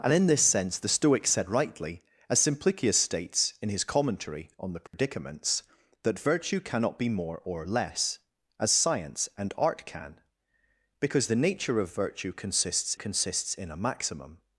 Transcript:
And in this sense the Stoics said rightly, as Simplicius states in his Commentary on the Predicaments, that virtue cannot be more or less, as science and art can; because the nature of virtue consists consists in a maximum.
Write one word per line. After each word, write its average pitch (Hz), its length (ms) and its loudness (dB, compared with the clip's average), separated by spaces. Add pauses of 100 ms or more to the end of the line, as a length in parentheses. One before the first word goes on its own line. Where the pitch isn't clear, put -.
And 127 80 4
in 185 160 6
this 151 180 6
sense 95 340 2
the 104 100 -2
Stoics 139 400 4
said 90 200 2
rightly, 90 520 -2 (280)
as 120 100 6
Simplicius 147 580 4
states - 640 0
in 107 80 -2
his 101 140 -2
Commentary 92 680 -2 (100)
on 92 140 -6
the 85 60 -8
Predicaments, - 840 -4 (400)
that 104 160 0
virtue 170 400 0
cannot 117 380 -2
be 120 120 -2
more 85 360 -4
or 82 220 -6
less, 98 500 -4 (420)
as 110 120 2
science 101 640 0
and 101 220 -6
art - 260 0
can; 78 340 -14 (800)
because 139 280 2
the 113 80 2
nature 135 440 2
of 92 140 -2
virtue - 380 -4
consists - 640 -2
consists - 600 -4
in 92 160 -8
a 78 60 -10
maximum. 82 680 -6 (160)